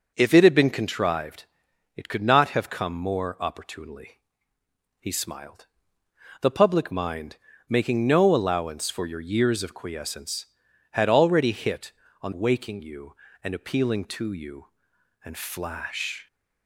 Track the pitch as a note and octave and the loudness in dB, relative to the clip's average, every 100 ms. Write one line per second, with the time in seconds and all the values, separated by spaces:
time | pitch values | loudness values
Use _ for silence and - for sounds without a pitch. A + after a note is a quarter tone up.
0 | _ - B2 E3 F#3 D3 C3+ - G#2+ - | _ 0 8 10 10 8 4 2 -6 0
1 | F#2 E2 D2+ - - _ _ _ _ - | 0 0 -6 -14 -20 _ _ _ _ -18
2 | - A2 G#2+ C#3 C#3+ A#2+ - - F2+ F2 | -8 -4 4 6 6 -2 -4 -6 -6 -4
3 | F#2 F#2+ F#2 - F2+ - - - D#2 C#2+ | -4 -2 -4 -4 -8 -8 -18 -16 -16 -18
4 | B1+ _ _ _ _ _ _ _ _ _ | -20 _ _ _ _ _ _ _ _ _
5 | G2 F2+ - C#2 C#2+ - _ _ _ _ | -8 -6 -8 -10 -16 -20 _ _ _ _
6 | _ _ - - C3+ - G3+ F3 - F#2 | _ _ -20 -2 -2 4 4 4 -2 -6
7 | F2 D#2+ D2+ - _ _ _ A#2+ A#2 A#2 | -4 -6 -10 -18 _ _ _ -2 0 0
8 | A#2+ D#3 G3 D3 F#2+ F2 E2 D#2 - - | 4 4 4 4 2 -2 -4 -8 -8 -6
9 | E2+ E2 E2+ G#2+ B2 A2 F#2 - F2+ D#2+ | -8 -8 -4 0 2 0 -6 -12 -12 -10
10 | D2 D2+ D2 - - _ _ _ _ - | -10 -12 -10 -12 -12 _ _ _ _ -2
11 | G#2+ B2 E3+ E3+ C3 G#2 - E2+ - _ | 4 4 6 4 0 -2 -4 -4 -12 _
12 | _ _ F#2+ F2+ A2+ B2+ - G#2 D#2 D2 | _ _ -10 -4 -2 -2 -4 -14 -12 -16
13 | C#2+ _ - _ G2 F#2 - C3+ B2+ G#2+ | -16 _ -20 _ -8 -8 -4 -2 0 -2
14 | F#2 - A2+ F#2 D2 C#2 - _ _ _ | -4 -8 -6 -6 -10 -14 -20 _ _ _
15 | _ _ E2 D#2+ - - E2+ E2 - - | _ _ -14 -12 -10 -8 -8 -8 -10 -8
16 | - - - _ _ _ | -8 -10 -16 _ _ _